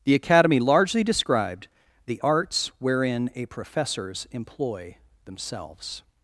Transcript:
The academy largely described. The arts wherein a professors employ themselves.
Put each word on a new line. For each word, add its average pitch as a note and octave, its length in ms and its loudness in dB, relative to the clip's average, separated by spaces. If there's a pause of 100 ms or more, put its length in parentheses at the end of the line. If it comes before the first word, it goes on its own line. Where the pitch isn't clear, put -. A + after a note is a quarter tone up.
The C#3 120 6
academy E3 440 6
largely F3+ 440 4
described. G#2+ 640 -2 (380)
The A#2+ 160 -6
arts D#3 580 -2
wherein B2+ 560 0
a B2 120 -8
professors - 840 -6
employ A2 680 -8 (280)
themselves. F2+ 800 -14 (180)